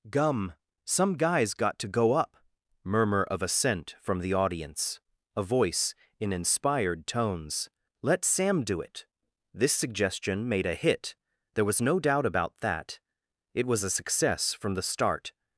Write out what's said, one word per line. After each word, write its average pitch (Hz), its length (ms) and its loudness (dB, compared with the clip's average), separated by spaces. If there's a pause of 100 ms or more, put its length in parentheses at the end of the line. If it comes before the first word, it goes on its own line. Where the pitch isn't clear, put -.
"Gum! 127 440 0 (300)
some 185 320 2
guy's 151 380 2
got 107 240 -2
to 120 100 -6
go 117 260 4
up." 156 220 0 (480)
Murmur 101 400 2
of 90 200 -2
assent 92 580 -2
from 92 180 -2
the 92 140 -2
audience. 87 680 -2 (360)
A 104 80 -2
voice, 98 500 0 (260)
in 101 140 -2
inspired 90 720 0
tones: 92 640 -4 (320)
"Let 175 240 0
Sam 190 380 2
do 98 180 -2
it!" - 260 -14 (460)
This 117 200 2
suggestion 104 760 -2
made 98 200 0
a 82 100 -2
hit. - 400 -2 (380)
There 107 100 2
was 104 160 0
no 151 180 2
doubt 143 260 2
about 87 340 0
that. 87 420 -4 (540)
It 123 120 0
was 113 160 2
a 95 80 -2
success - 640 0
from 101 220 -4
the 92 80 -2
start. - 500 -2 (240)